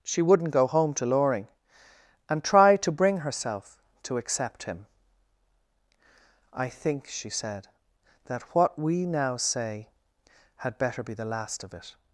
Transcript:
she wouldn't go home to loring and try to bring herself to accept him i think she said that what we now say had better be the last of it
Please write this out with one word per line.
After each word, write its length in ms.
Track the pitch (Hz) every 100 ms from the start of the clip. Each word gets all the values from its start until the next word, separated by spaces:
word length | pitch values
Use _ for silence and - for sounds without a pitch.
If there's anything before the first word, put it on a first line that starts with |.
she 180 | - -
wouldn't 300 | 170 190 165
go 160 | 139 131
home 260 | 160 156
to 100 | 139
loring 420 | 123 135 143 113 107 _ _ - - - _ _ -
and 140 | 156
try 340 | - 196 202 196
to 140 | -
bring 260 | 151 190 196
herself 600 | 147 - 123 104 - - _ _
to 140 | - 123
accept 460 | - - 123 -
him 240 | - 90 104 _ _ _ _ _ _ _ _ _ _ _ _ _ _ _ _
i 160 | - 127
think 380 | - 160 143 -
she 220 | - 107
said 380 | - 110 101 - _ _ _ _ _ -
that 180 | 123 - 170
what 220 | 175 -
we 280 | 156 175 180
now 320 | 156 135 123
say 520 | - 127 113 107 107 _ _ _ _ _ _ -
had 200 | 127 117
better 260 | 127 123
be 100 | 117
the 120 | 110 113
last 380 | 113 107 -
of 100 | 95
it 220 | 87 - - _